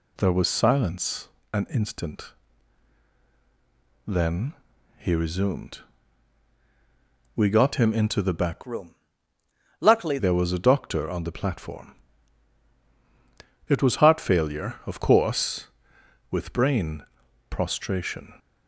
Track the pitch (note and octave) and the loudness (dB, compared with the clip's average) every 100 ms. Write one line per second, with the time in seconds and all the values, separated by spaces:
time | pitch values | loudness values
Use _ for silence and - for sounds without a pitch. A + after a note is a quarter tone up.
0 | _ - G2 F2+ F2 - A#2 C#3 G2 F2+ | _ 0 2 2 0 2 2 2 0 -4
1 | - - - _ _ G#2 - B2 G#2 - | -6 -8 -14 _ _ -4 -2 -2 -2 -4
2 | D#2 - - _ _ _ _ _ _ _ | -10 -10 -18 _ _ _ _ _ _ _
3 | _ _ _ _ _ _ _ _ _ _ | _ _ _ _ _ _ _ _ _ _
4 | - F2+ E2 E2+ C3 - _ _ _ _ | -4 0 0 0 -4 -8 _ _ _ _
5 | - E2 D#2+ F2+ G2 C#2 A1 - - _ | -2 0 0 -2 -2 -4 -10 -18 -20 _
6 | _ _ _ _ _ _ _ _ _ _ | _ _ _ _ _ _ _ _ _ _
7 | _ _ _ - G#2 G#2+ C#3 - A2+ A2 | _ _ _ 0 2 4 2 2 0 2
8 | G#2+ - F#2 E2 F2 - - A#2 F2 _ | 0 0 -2 0 -2 -4 -10 -10 -10 _
9 | _ _ _ _ _ _ _ _ F#3 A3+ | _ _ _ _ _ _ _ _ 4 4
10 | E3 C#3+ G2 F2+ F2 F2+ B2 C#3 - D#2+ | 2 0 2 2 2 2 4 2 0 -4
11 | D#2 F2 E2+ - G2 - - - - - | -4 -4 -6 -4 -6 -6 -12 -14 -16 -20
12 | _ _ _ _ _ _ _ _ _ _ | _ _ _ _ _ _ _ _ _ _
13 | _ _ _ _ - _ - C#3+ C3 - | _ _ _ _ -20 _ -4 2 2 6
14 | D#3 D#3 - F2+ D#2 D2 G2+ - - - | 4 4 2 2 2 -4 -8 -8 -12 -6
15 | - A2 E2 A#2+ - - - _ _ _ | 4 4 4 -2 -4 -6 -14 _ _ _
16 | _ _ _ F2+ - - C3+ C3 D#2+ D2+ | _ _ _ -6 -4 -2 0 0 -2 -6
17 | - _ _ _ _ - F2 - - F#2+ | -12 _ _ _ _ -4 -4 -4 -4 -4
18 | - - - - _ _ | -4 -10 -14 -20 _ _